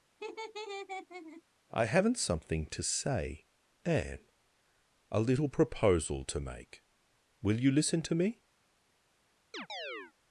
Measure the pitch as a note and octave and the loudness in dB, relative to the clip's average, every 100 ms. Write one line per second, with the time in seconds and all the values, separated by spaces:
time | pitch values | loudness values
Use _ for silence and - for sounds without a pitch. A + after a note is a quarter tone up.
0 | _ _ G#4+ A4 A4 G#4+ G#4+ G4 F#4+ F#4+ | _ _ -12 -10 -12 -10 -8 -8 -8 -10
1 | F4 F4+ D#4+ E4 _ _ _ - A2+ D#3+ | -10 -16 -16 -18 _ _ _ -2 2 4
2 | G#3+ B3 - E2 - D#2+ D#2 - - - | 2 0 0 -2 -2 -4 -4 -6 -4 -2
3 | - A#2+ C#2+ D2 _ _ _ _ F3 D3 | -2 -2 -4 -8 _ _ _ _ 0 0
4 | C#2+ C#2 _ _ _ _ _ _ _ _ | -2 -10 _ _ _ _ _ _ _ _
5 | _ A2 A2+ B2+ C#3+ - D#3+ - A2 F2 | _ 0 2 2 2 2 2 6 6 6
6 | - C#2 C2 D#2 C2+ B1 - - _ _ | 4 -4 -4 -6 -6 -10 -14 -20 _ _
7 | _ _ _ _ G2 A2 C3+ C#3 D3+ E3+ | _ _ _ _ 0 4 4 4 2 0
8 | - E3 F#3+ - _ _ _ _ _ _ | 0 2 2 0 _ _ _ _ _ _
9 | _ _ _ _ _ - - F#4+ D4+ A#4 | _ _ _ _ _ -12 -10 -10 -10 -10
10 | F4+ _ _ | -12 _ _